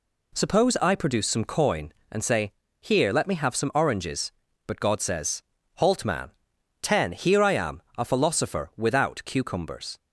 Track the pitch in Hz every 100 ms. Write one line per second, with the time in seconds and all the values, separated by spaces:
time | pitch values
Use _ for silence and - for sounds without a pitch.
0 | _ _ _ - 165 202 247 - 170 196
1 | 151 120 - 117 107 - 139 80 76 _
2 | _ 110 - 113 104 _ _ _ - 202
3 | 110 127 175 180 143 - 143 147 160 104
4 | 85 71 - _ _ _ - 107 104 104
5 | - 85 76 - _ _ _ - 170 190
6 | 110 73 65 _ _ _ _ _ - 208
7 | 107 87 165 202 202 143 82 71 _ -
8 | 120 127 156 156 127 82 71 - 113 135
9 | 95 - - 135 123 95 78 64 - -
10 | _